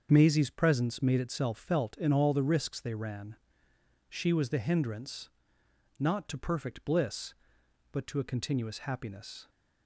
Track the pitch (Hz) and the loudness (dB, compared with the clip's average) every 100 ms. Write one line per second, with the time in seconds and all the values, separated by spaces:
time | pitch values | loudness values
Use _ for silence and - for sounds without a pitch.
0 | - 147 160 151 139 - 165 131 120 - | 6 8 8 6 0 2 2 2 0 0
1 | 127 127 127 - 127 107 - 165 110 - | 2 2 -2 -4 -4 -4 -2 -2 -2 -2
2 | 156 139 147 143 135 160 - - 123 110 | 2 4 4 2 2 0 -2 -8 -8 -6
3 | 110 101 101 113 _ _ _ _ _ _ | -6 -8 -12 -16 _ _ _ _ _ _
4 | _ - 175 170 131 143 107 170 123 107 | _ -4 0 2 2 0 2 0 0 -4
5 | 139 - - _ _ _ _ _ _ _ | -10 -14 -16 _ _ _ _ _ _ _
6 | 147 202 - 139 - 165 127 - - 165 | 0 0 -6 -10 -4 -4 -4 -10 0 0
7 | 123 - - - _ _ _ _ _ 139 | 0 -6 -12 -16 _ _ _ _ _ -8
8 | - 139 131 123 - 135 113 - - 127 | -4 -6 -4 -4 -2 -2 -4 -8 -8 -6
9 | 113 98 - - - _ _ _ | -8 -12 -14 -18 -20 _ _ _